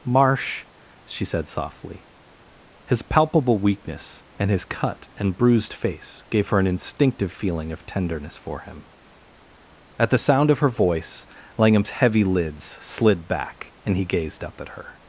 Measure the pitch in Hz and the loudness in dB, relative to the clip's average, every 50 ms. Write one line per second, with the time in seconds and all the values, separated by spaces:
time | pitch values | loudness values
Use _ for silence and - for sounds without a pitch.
0 | _ 127 123 131 139 131 135 131 - - - - - - - - - - - - | _ 2 4 6 6 6 4 0 -2 -8 -10 -10 -14 -18 -20 -20 -20 -20 -20 -20
1 | - - - - 101 - - 85 76 - - - 73 73 - - - 85 85 78 | -18 -14 -8 -6 -4 -2 -2 -4 -4 -4 -6 -6 -6 -6 -10 -14 -16 -14 -14 -16
2 | - - _ - - - - _ - - - - - - - - - - 127 117 | -18 -20 _ -20 -20 -20 -20 _ -20 -20 -20 -20 -20 -20 -20 -20 -2 -2 -2 -2
3 | - - - 156 160 156 - 165 127 123 117 101 101 101 101 - - - 73 73 | -2 0 2 2 2 4 2 0 2 2 2 4 4 2 0 0 -6 -10 -10 -10
4 | - - - - - - - - 101 98 104 90 - - - - - 123 - - | -10 -14 -14 -16 -20 -20 -6 -4 0 0 0 0 -2 -6 -6 -4 -4 -4 -4 -6
5 | - - - - 101 98 90 - 123 123 120 113 107 - - - - 104 80 - | -16 -20 -10 -4 -4 -4 0 4 4 6 6 4 2 -2 -8 -4 -4 -4 -4 -6
6 | - - - - - - - 107 101 - 113 98 95 92 90 90 - - - - | -12 -16 -16 -16 -8 -2 0 0 2 2 2 2 2 2 0 -2 -6 -10 0 2
7 | 147 135 123 - 107 87 - - - 92 85 80 78 80 80 - - - - 101 | 2 2 2 0 -4 -4 -4 -4 -4 -2 -2 -2 -4 -6 -8 -10 -12 -6 -4 -2
8 | 92 85 82 76 71 73 - - - 82 76 71 - - 78 78 78 - - - | -2 -2 -4 -6 -8 -10 -14 -12 -10 -10 -10 -8 -10 -14 -18 -18 -20 -20 -20 -20
9 | - - - - - - - - - - - - - _ - - - - - - | -20 -20 -20 -20 -20 -20 -20 -20 -20 -20 -20 -20 -20 _ -20 -20 -20 -20 -2 -2
10 | 117 117 131 120 - - 139 135 147 151 147 - 151 135 117 - 101 90 85 80 | 0 2 2 2 2 2 4 4 4 2 2 2 2 0 2 2 2 2 2 -2
11 | - - - - - - - - - - - - 110 110 110 104 101 - - - | -4 -8 -10 -12 -12 -16 -20 -20 -20 -14 0 4 4 6 6 4 2 0 0 2
12 | 127 120 110 110 101 95 92 92 85 78 76 73 - - - - - - - - | 2 4 4 4 2 4 2 0 0 -2 -6 -8 -8 -8 -8 -8 -8 -8 -2 2
13 | 117 110 101 85 80 - 92 76 67 - - - - - - - - 107 95 92 | 4 4 4 2 -2 -6 -4 -4 -4 -8 -12 -16 -18 -18 -18 -8 -4 -2 -2 -2
14 | 95 87 - 87 80 76 - - - - - - - - - - - - - - | 0 -2 -2 -2 -2 -4 -8 -8 -10 -12 -10 -12 -14 -14 -14 -16 -16 -18 -20 -20
15 | - | -20